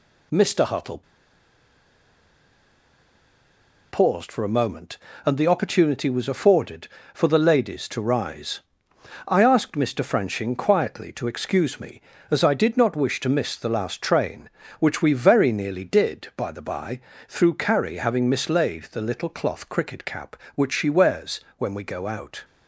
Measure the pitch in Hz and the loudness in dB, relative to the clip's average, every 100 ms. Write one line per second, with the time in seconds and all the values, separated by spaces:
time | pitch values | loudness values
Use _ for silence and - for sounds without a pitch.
0 | _ _ _ 165 208 - 120 95 - 85 | _ _ _ 2 2 2 0 -2 -6 -14
1 | _ _ _ _ _ _ _ _ _ _ | _ _ _ _ _ _ _ _ _ _
2 | _ _ _ _ _ _ _ _ _ _ | _ _ _ _ _ _ _ _ _ _
3 | _ _ _ _ _ _ _ _ _ - | _ _ _ _ _ _ _ _ _ 2
4 | 180 87 - - 104 117 113 76 82 - | 2 2 -8 -6 0 0 0 -4 -16 -18
5 | - - - 135 156 175 185 - 156 131 | -18 -4 -4 0 0 0 0 2 2 2
6 | 143 123 120 123 202 180 - 82 - - | -2 -2 -4 2 4 4 2 -12 -18 -20
7 | - - 156 156 160 151 104 90 - - | -20 -2 2 4 4 2 0 -10 -8 -4
8 | 110 123 87 76 76 - _ _ _ _ | 0 0 -2 -8 -10 -12 _ _ _ _
9 | - - - 185 233 254 - 147 123 - | -20 -18 0 4 6 4 0 -2 -2 -2
10 | 131 120 98 - 113 123 - 190 131 - | -2 -2 -2 -4 -4 -2 2 2 2 -6
11 | 87 - 120 - - 190 151 - - - | -14 -6 -6 -6 0 2 2 -4 -14 -16
12 | _ - _ 151 156 139 226 247 226 156 | _ -20 _ 2 2 4 2 4 2 2
13 | 127 - 127 143 - - 117 113 92 - | -2 0 0 0 -2 -6 -4 -2 -4 -8
14 | - 165 95 - - _ - - 156 - | 2 2 2 -8 -20 _ -20 0 0 2
15 | 160 131 143 233 143 107 98 92 95 208 | 0 6 6 6 4 2 -4 -8 0 0
16 | 170 - - - 95 80 80 76 78 127 | 0 -4 -14 -8 -8 -6 -8 -8 -6 -10
17 | - - - - 170 - - 220 92 85 | -12 -20 -16 2 2 2 0 0 0 -4
18 | 120 123 123 127 - 165 135 82 - 117 | -2 2 2 0 0 0 0 -4 -10 -6
19 | 110 127 165 - 120 78 - - - 120 | -4 -4 -6 -4 -4 -4 -4 -4 -4 -10
20 | - 87 71 - - - 135 - 147 156 | -12 -12 -14 -20 -12 -4 -2 0 0 4
21 | 170 87 - - _ _ 107 98 101 90 | 4 2 -10 -12 _ _ -6 -6 -8 -8
22 | 98 107 - - - _ | -6 -8 -10 -16 -20 _